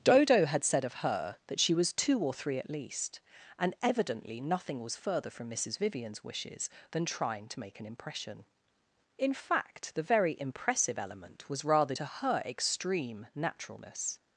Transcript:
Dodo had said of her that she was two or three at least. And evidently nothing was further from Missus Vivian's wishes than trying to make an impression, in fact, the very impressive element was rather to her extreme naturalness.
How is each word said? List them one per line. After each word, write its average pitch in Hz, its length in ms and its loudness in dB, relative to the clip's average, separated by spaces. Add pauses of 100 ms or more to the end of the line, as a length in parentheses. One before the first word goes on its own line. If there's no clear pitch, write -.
Dodo 254 420 10
had 147 180 0
said 139 200 2
of 127 220 -6
her 95 400 -2
that - 140 -4
she - 160 4
was 170 180 2
two - 240 2
or 143 160 0
three 135 240 -2
at - 120 -6
least. - 500 -6 (400)
And 180 240 2
evidently 139 580 0
nothing 151 400 -4
was 117 140 -8
further 156 340 -4
from 120 180 -10
Missus 113 300 -6
Vivian's 127 460 -4
wishes - 460 -10 (220)
than 165 140 0
trying 110 440 -4
to - 100 -10
make 101 200 -12
an 110 60 -8
impression, 110 600 -10 (760)
in 269 160 0
fact, - 580 -4
the 160 80 -2
very 180 380 4
impressive 233 580 -2
element 98 500 -12
was 139 160 -6
rather 147 300 4
to 143 120 -4
her 254 400 -2
extreme 127 800 -4 (100)
naturalness. - 840 -6 (180)